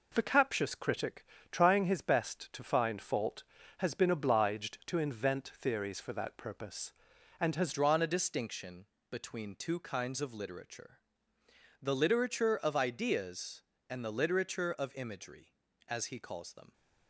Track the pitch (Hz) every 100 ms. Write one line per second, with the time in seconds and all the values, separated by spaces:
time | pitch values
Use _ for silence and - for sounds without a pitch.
0 | _ - - 277 262 - 139 - - 120
1 | 131 - _ - - - 175 202 185 190
2 | - 135 - - - - - 135 113 104
3 | - 113 107 - - - - - 185 -
4 | 180 170 135 113 104 107 101 - - 170
5 | 151 113 131 135 - - 131 110 101 95
6 | - 101 104 - 110 98 101 - - _
7 | _ _ - - 165 151 170 - 143 160
8 | 160 180 - 143 113 - 92 90 101 _
9 | _ 123 - 117 107 95 - 170 - 131
10 | 123 131 143 110 95 87 - - - _
11 | _ _ _ _ _ - - _ 135 135
12 | 160 233 247 - 226 220 151 143 127 120
13 | 240 135 92 90 - - _ _ _ 127
14 | 113 110 160 185 180 - 175 165 135 135
15 | 120 95 - - - _ _ _ - 120
16 | 113 120 - 90 87 - - _ _ _